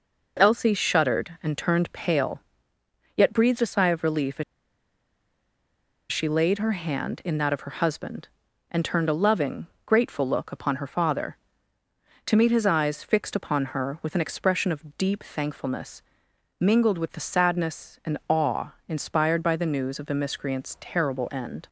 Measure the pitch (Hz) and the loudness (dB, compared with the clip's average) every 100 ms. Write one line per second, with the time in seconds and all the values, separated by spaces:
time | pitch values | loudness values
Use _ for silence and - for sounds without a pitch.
0 | _ _ _ - 208 240 233 202 - 165 | _ _ _ 4 4 6 2 0 2 2
1 | 143 95 - 165 151 147 - 170 170 - | 2 0 -2 -6 -4 -2 0 2 0 -4
2 | - 156 123 - _ _ _ _ _ _ | 0 0 0 -6 _ _ _ _ _ _
3 | _ - 202 - 233 240 233 - 180 165 | _ 2 4 6 2 2 -2 2 2 2
4 | 160 156 139 - 151 _ _ _ _ _ | 0 0 -2 -4 -10 _ _ _ _ _
5 | _ _ _ _ _ _ _ _ _ _ | _ _ _ _ _ _ _ _ _ _
6 | _ - 156 156 170 202 220 185 165 135 | _ -4 0 2 2 2 0 -2 -2 -4
7 | 131 147 - 156 147 143 - - 165 - | -4 -6 -4 -2 0 -2 -6 0 0 0
8 | - 160 - _ _ _ _ 170 160 170 | -10 -10 -14 _ _ _ _ -2 0 0
9 | 160 151 208 208 143 - 165 _ - 220 | 2 2 2 2 0 -4 -12 _ 2 4
10 | 247 - 131 135 - - - 135 147 - | 4 -2 0 0 -4 -6 -4 -4 -4 -2
11 | 165 135 123 - _ _ _ _ _ _ | 0 0 -4 -10 _ _ _ _ _ _
12 | _ _ - 214 233 233 208 160 151 151 | _ _ 0 4 4 4 2 2 2 -2
13 | - 208 - 185 - 147 135 139 131 156 | 0 0 0 -8 -2 -2 0 -2 -4 -4
14 | 156 175 156 - 190 180 180 156 151 - | -4 -4 -4 0 0 2 -2 -2 -8 -2
15 | 190 196 - - 147 - 135 113 - - | -2 -2 -6 -4 -4 -4 -4 -4 -8 -16
16 | _ _ _ _ _ _ 185 226 226 175 | _ _ _ _ _ _ 2 4 4 0
17 | 165 - - 180 180 175 165 - - - | -4 -6 -2 2 2 2 -2 -4 -18 -12
18 | - 151 - 160 143 80 147 - - 156 | -6 -6 0 2 2 0 -6 -12 -8 -8
19 | - 156 156 165 165 165 165 143 131 135 | -2 0 2 0 0 -2 -2 -2 -4 -6
20 | 139 143 143 - 139 131 - - - 175 | -4 -2 -2 -4 -4 -6 -6 -14 -6 -2
21 | 147 131 123 135 123 156 - | 0 -2 -4 -4 -6 -8 -10